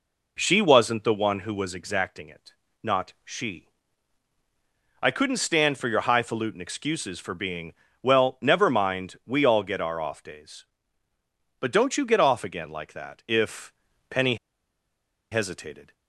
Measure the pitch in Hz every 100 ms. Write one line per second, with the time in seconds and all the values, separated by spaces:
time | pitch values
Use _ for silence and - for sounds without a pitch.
0 | _ _ _ - - 196 190 127 113 113
1 | 117 104 104 101 101 101 95 90 - 101
2 | 92 - 78 - _ _ _ _ 110 95
3 | 92 _ - - 117 80 _ _ _ _
4 | _ _ _ _ _ _ _ _ _ _
5 | 131 - 269 247 - 160 151 139 127 107
6 | 127 120 113 113 110 87 87 - 147 160
7 | 101 87 - 85 95 87 82 _ _ _
8 | 123 135 131 - 127 180 196 113 95 92
9 | 92 - - 135 135 110 98 95 82 82
10 | 76 - - 76 76 - _ _ _ _
11 | _ _ _ _ _ _ 131 180 269 294
12 | 240 214 147 120 98 87 78 78 76 -
13 | 69 73 - 113 107 - - _ _ _
14 | _ 127 131 113 _ _ _ _ _ _
15 | _ _ _ 113 92 87 78 71 73 _